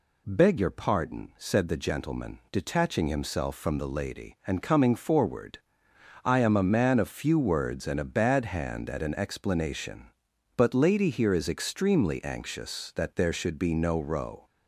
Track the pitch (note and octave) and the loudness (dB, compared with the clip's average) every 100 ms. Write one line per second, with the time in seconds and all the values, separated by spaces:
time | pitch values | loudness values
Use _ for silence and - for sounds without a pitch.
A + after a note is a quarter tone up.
0 | _ _ - G2 F#3+ D3 F2 - - G2+ | _ _ -6 4 4 6 0 0 0 0
1 | C#2+ A1+ G1+ _ - G#2+ E2 D#2 - D2 | 0 -8 -12 _ 0 0 2 -2 -2 -4
2 | D2+ B1+ A1+ A1 _ G2 - E3+ E3+ - | -4 -8 -8 -12 _ -4 0 0 0 0
3 | D#2 D2 C#2 - C#2 - F2 C#2+ C#2 C#2+ | 0 -2 -4 -4 -4 -4 -4 -2 -4 -4
4 | C#2 A#1+ A1 _ - F#2 - D#3 B2+ A#2 | -6 -10 -16 _ -4 -4 2 4 4 2
5 | - D#3 D3+ A1+ G#1 - _ _ _ _ | 0 0 0 -4 -14 -20 _ _ _ _
6 | - - - B2+ A2+ G#2 F#2 A2 B2+ B2+ | -20 -6 0 4 6 4 4 4 4 2
7 | F#2+ - C#3+ D#3+ A#2+ D#2+ B1 C2+ - C#2+ | 0 -2 0 2 2 0 0 -6 -6 -6
8 | C#2+ E2+ A2+ C#3 A2 F2+ C2 A#1 A#1 C2 | -2 0 2 2 -2 -6 -6 -6 -8 -4
9 | D2+ D2+ G2+ - G#2 F2 D#2 C2 - G#1 | -4 -4 -6 -4 -2 0 0 -4 -10 -14
10 | - _ _ _ _ - A#2+ B2+ D#3+ G#3 | -20 _ _ _ _ 2 4 4 4 4
11 | F#3+ B2 G#2+ F2+ D#2+ D#2 - - G3 F#3+ | 2 2 2 2 0 -4 -6 -2 2 4
12 | F#2 C2+ C#2+ B1 - - A1+ - - - | 4 0 -4 -6 -8 -10 -10 -10 -8 -4
13 | E2 - E2+ D#2 F#2 D2+ F2 D#2+ E2 E2 | -4 0 0 0 -4 0 0 2 2 0
14 | D2 D#2 A#1+ A1 _ _ | -2 -4 -4 -12 _ _